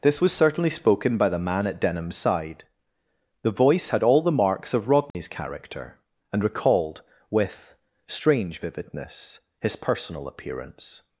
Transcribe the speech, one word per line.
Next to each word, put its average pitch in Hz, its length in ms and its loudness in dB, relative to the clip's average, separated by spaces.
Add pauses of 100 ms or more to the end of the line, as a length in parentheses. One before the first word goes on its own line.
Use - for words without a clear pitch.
This 143 180 4
was 180 140 2
certainly 156 380 2
spoken 113 460 2
by 101 120 2
the 87 100 -2
man 92 280 -2
at - 120 -6
Denham's 85 380 -2
side. 80 460 -2 (800)
The 117 80 2
voice 135 380 4
had 110 120 0
all 127 200 6
the 170 100 0
marks 101 420 0
of 113 160 -2
Rodney's 139 380 0
character, 69 720 -12 (340)
and 107 100 0
recalled, 98 580 0 (280)
with; - 460 -2 (320)
strange 110 520 0
vividness, - 840 -10 (180)
his 107 160 -2
personal 80 520 -4
appearance. - 760 -10 (160)